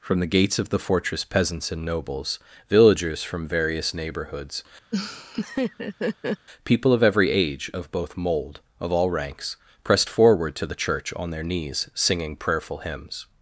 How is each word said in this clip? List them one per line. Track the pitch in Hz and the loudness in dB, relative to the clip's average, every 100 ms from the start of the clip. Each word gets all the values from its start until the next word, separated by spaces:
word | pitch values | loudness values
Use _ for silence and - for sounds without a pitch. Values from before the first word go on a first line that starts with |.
From | - 92 | -2 -2
the | 87 | 2
gates | 95 98 - | 2 2 0
of | 101 | -2
the | 101 | -4
fortress | - 92 - - | 0 -2 0 -6
peasants | - 95 87 82 - | -2 0 0 -2 -6
and | 85 | -6
nobles, | 82 85 71 69 - - _ - _ | -4 -4 -4 -8 -6 -10 _ -20 _
villagers | 101 113 92 85 78 | 10 10 8 0 -4
from | - 87 78 | -6 -6 -2
various | 82 80 80 - | -2 0 -2 -4
neighborhoods, | 87 80 78 78 76 71 - - - _ 202 208 - - - - - 247 - 226 - 214 - - 202 - - | -6 -6 -8 -8 -10 -10 -12 -14 -20 _ -6 -6 -14 -10 -8 -6 -4 -4 -6 -12 -6 -6 -4 -6 -6 -10 -20
people | - 120 135 | 0 2 4
of | 120 | 4
every | 110 104 90 | 4 4 2
age, | 92 82 67 - | 2 0 -4 -8
of | 92 87 | -8 -6
both | 90 80 - | -6 -6 -4
mold, | 87 78 69 73 _ _ | -2 -2 -4 -14 _ _
of | 87 | -2
all | 87 90 | 0 0
ranks, | 82 71 - - - _ _ | -2 -6 -8 -12 -12 _ _
pressed | - 101 - | 2 2 2
forward | - 113 95 80 - | 6 6 8 0 -4
to | 82 | -8
the | - | -4
church | - 78 - | -4 -4 -6
on | - 87 | -8 -6
their | 80 | -6
knees, | 82 90 76 - - | -4 -4 -4 -6 -8
singing | - - 87 78 76 | -2 0 0 -4 -6
prayerful | - 80 - 73 | -2 -2 -4 -8
hymns. | 85 78 73 - - _ | -8 -8 -10 -16 -16 _